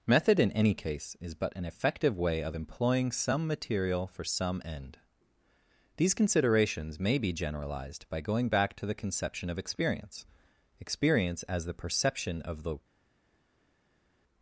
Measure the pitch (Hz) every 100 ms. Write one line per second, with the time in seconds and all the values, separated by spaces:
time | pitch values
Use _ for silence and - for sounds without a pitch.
0 | - 131 - 196 117 - 107 92 82 73
1 | - - 87 80 90 - 85 - 139 -
2 | 147 92 87 80 78 80 78 - 120 127
3 | 127 - - 139 160 156 - 104 92 90
4 | 92 - - - 92 92 85 76 65 -
5 | _ _ _ _ _ _ _ _ _ -
6 | 175 - 208 160 127 110 107 - 78 78
7 | 95 139 104 82 78 76 73 71 69 -
8 | - 80 76 110 123 104 101 - 101 104
9 | 101 - - - 90 87 - - 165 -
10 | 98 - - _ _ _ _ _ - -
11 | 147 143 87 87 - 90 82 - 85 -
12 | 135 - - 85 - 78 80 76 _ _
13 | _ _ _ _ _ _ _ _ _ _
14 | _ _ _ _